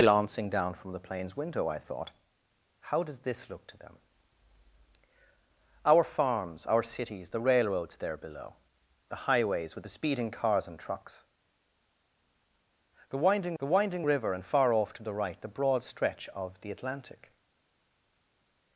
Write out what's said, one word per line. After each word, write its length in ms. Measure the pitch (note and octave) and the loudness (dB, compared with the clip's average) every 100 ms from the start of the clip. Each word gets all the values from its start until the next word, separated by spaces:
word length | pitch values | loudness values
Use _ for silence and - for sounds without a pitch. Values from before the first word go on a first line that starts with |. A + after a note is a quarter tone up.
Glancing 480 | A#2 G#2 G#2 - G#2 | 8 8 4 -2 -2
down 240 | G2 F2+ | 0 -2
from 200 | F2+ F#2+ | -4 -10
the 120 | F2+ | -10
plane's 320 | - F#2+ F#2 G2 | -8 -8 -6 -6
window, 300 | E3 C3 E2 | -6 -2 -2
I 100 | D#2 | -4
thought: 320 | - B1+ D#2+ _ _ _ _ _ _ _ | -8 -8 -8 _ _ _ _ _ _ _
How 240 | - D#3 | -2 -2
does 160 | D#3+ C3 | -2 -6
this 320 | C3 A#2 - | -6 -6 -8
look 160 | F2+ - | -12 -14
to 100 | - | -20
them? 200 | D#2 - _ _ _ _ _ _ _ _ _ - _ _ _ _ _ _ _ _ | -20 -20 _ _ _ _ _ _ _ _ _ -20 _ _ _ _ _ _ _ _
Our 180 | D3+ E3 | 6 6
farms, 640 | D3+ - C3+ A2+ F2+ D#2+ | 6 0 2 0 -2 -8
our 160 | - A#2 | 2 2
cities, 480 | A2+ - A#2+ G2+ F2 | 2 -6 -6 -8 -6
the 100 | A2+ | 0
railroads 580 | B2 B2+ A2 F#2+ E2 - | 4 4 4 0 -2 -6
there 200 | F2 D2+ | -6 -6
below; 380 | D#2+ D2 G#1+ - _ _ _ _ _ | -10 -12 -14 -16 _ _ _ _ _
the 180 | G2 - | -8 0
highways, 480 | B2+ G#2+ F2+ E2 | 2 2 0 -4
with 80 | - | -8
the 120 | G2 | -12
speeding 360 | - D#3 C3 A#2 | -6 -4 -2 -2
cars 360 | - A2+ G2+ F2 | -2 2 2 0
and 120 | E2 | -12
trucks; 440 | - G2 - - _ _ _ _ _ _ _ _ _ _ _ _ _ _ _ _ _ _ _ | -8 -10 -10 -18 _ _ _ _ _ _ _ _ _ _ _ _ _ _ _ _ _ _ _
the 100 | C3+ | 2
winding 380 | E3+ G3+ F3 E3 | 2 2 -2 -4
the 100 | C#3+ | 2
winding 380 | F#3 G#3 F3 D3 | 2 2 0 0
river, 260 | C#3+ A2 | 2 0
and 100 | F#2 | -2
far 300 | - C#3+ C3 | 0 4 4
off 220 | A2+ G#2 | 4 2
to 80 | - | -4
the 100 | A2 | -6
right, 260 | G#2 G2 - | -2 -2 -4
the 160 | G#2+ | -10
broad 300 | G#2 C#3 B2+ | -2 0 0
stretch 460 | - - A#2 F#2 - | -2 -2 -2 -2 -12
of 280 | G2 F#2 F#2 | -8 -8 -8
the 80 | G#2 | -10
Atlantic. 600 | G2 B2+ C#3 - - - _ _ _ _ _ _ _ _ _ _ _ _ _ _ | -6 -6 -8 -10 -18 -20 _ _ _ _ _ _ _ _ _ _ _ _ _ _